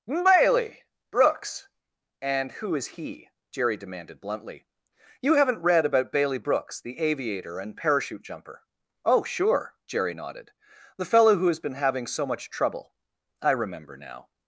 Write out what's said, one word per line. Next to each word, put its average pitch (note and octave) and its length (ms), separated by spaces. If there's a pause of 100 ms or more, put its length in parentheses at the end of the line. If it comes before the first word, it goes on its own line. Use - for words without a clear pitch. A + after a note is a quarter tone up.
"Bailey C#4+ 760 (260)
Brooks!" - 580 (540)
"And C3+ 300
who G3+ 200
is C#3 240
he?" C3 320 (220)
Jerry A#2+ 260
demanded F2+ 420
bluntly. G2 460 (560)
"You C#4+ 140
haven't C4 260
read E3+ 240
about C3 260
Bailey C#3+ 280
Brooks, - 420
the B2+ 160
aviator G#2+ 640
and G2+ 180
parachute C#3 460
jumper?" - 400 (420)
"Oh, B3 160
sure," - 540 (100)
Jerry F#2 300
nodded, C#2+ 400 (420)
"the F#3 160
fellow A3 240
who F3 140
has D#3+ 100
been C3+ 160
having C3 320
so - 180
much B2+ 240
trouble. - 460 (460)
I D3 100
remember E2+ 460
now. C2 320 (180)